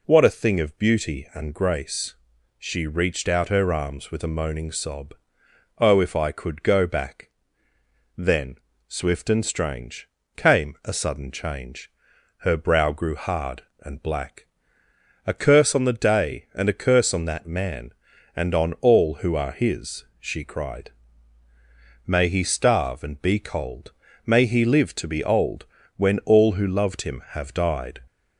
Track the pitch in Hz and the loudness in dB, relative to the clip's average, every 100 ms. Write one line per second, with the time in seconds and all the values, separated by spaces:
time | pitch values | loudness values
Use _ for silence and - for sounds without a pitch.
0 | - 160 123 - 113 92 76 _ 107 113 | 6 6 6 4 0 0 -2 _ 2 2
1 | - 69 69 78 76 71 95 78 67 - | -2 -8 -10 -10 -10 -2 -2 -2 -6 -10
2 | - - _ _ _ _ - 87 78 80 | -10 -14 _ _ _ _ -8 -6 -4 0
3 | 90 - - 87 85 101 95 80 71 69 | -2 -2 -2 0 2 0 2 0 -4 -8
4 | - 78 82 80 80 78 80 - 76 71 | -10 -8 -4 -4 -4 -4 -6 -8 -8 -10
5 | 71 - _ _ _ _ _ _ 113 98 | -14 -20 _ _ _ _ _ _ 6 6
6 | 90 82 78 - 85 76 - 98 87 76 | 4 0 -2 -4 -8 -2 2 2 2 -2
7 | 67 - - _ _ _ _ _ _ _ | -6 -14 -20 _ _ _ _ _ _ _
8 | _ - 90 80 65 64 _ _ _ - | _ -2 2 2 -2 -14 _ _ _ -4
9 | 90 87 - 110 110 - 78 64 58 - | -2 0 0 0 0 -4 -4 -6 -12 -16
10 | - _ _ - 165 117 73 - - - | -20 _ _ 0 4 4 0 -10 -10 -6
11 | 82 73 67 - 82 69 64 - - _ | -4 -6 -10 -8 -8 -8 -10 -16 -20 _
12 | _ _ _ _ 92 82 87 82 76 76 | _ _ _ _ -2 0 2 4 4 0
13 | 82 73 - 87 67 64 _ _ 71 67 | -6 -4 -6 -4 -6 -10 _ _ -14 -10
14 | 80 76 67 - _ _ _ _ _ _ | -6 -6 -6 -14 _ _ _ _ _ _
15 | _ _ - - - 147 147 135 127 117 | _ _ -8 0 6 6 6 0 0 0
16 | 107 107 78 62 _ - 101 101 - 127 | 2 2 0 -6 _ -2 -2 0 4 4
17 | - 87 80 80 82 90 95 67 58 _ | 4 -2 -4 -6 -6 -6 -4 -8 -12 _
18 | _ _ _ - 87 85 82 - 123 110 | _ _ _ -4 0 0 0 2 4 6
19 | 82 76 90 78 69 - 120 64 - - | 4 -2 -2 -2 -4 -2 -2 -2 -8 -16
20 | _ _ - 80 73 - 69 58 - _ | _ _ -10 -10 -8 -8 -8 -10 -16 _
21 | _ _ _ _ _ _ _ _ - _ | _ _ _ _ _ _ _ _ -20 _
22 | - 90 90 95 90 - 123 107 65 64 | 0 2 2 0 -2 2 2 2 0 -6
23 | 76 71 92 104 - 82 67 64 - _ | -10 -4 -2 -2 -2 -6 -6 -10 -18 _
24 | _ _ - 117 123 120 117 151 - - | _ _ 2 2 4 2 2 2 0 -4
25 | 78 78 - 107 76 50 - _ _ - | -6 -6 0 0 0 -6 -18 _ _ 0
26 | 98 101 - 110 110 95 98 95 101 - | 0 0 6 6 6 2 -2 0 -2 -4
27 | 85 64 - 78 71 - 87 71 64 - | -8 -8 -10 -10 -6 -2 -2 -2 -8 -14
28 | - _ _ | -20 _ _